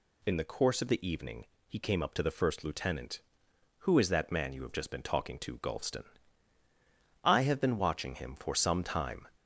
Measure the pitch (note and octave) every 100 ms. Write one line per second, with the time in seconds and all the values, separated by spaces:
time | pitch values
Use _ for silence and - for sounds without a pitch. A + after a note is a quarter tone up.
0 | _ _ - E2+ D#2 - B2+ B2 B2 A#2+
1 | F#2 D#2 C2 A1+ - _ _ A2 - F#2
2 | D2 - D#2+ - E2+ - D#2 - F#2+ D#2
3 | B1 - _ _ _ _ _ _ - D#3+
4 | F#2 E2 D#2 E2+ C#2 C2 B1+ - - C2
5 | - E2 - - - - - G#1+ - -
6 | - - _ _ _ _ _ _ _ _
7 | _ _ D#3+ D3+ C3+ C#3 C3+ A2+ F2+ D#2
8 | C#2+ B1+ B1+ C2+ - C#2 F2+ F2 - E2
9 | C2 G#1+ - _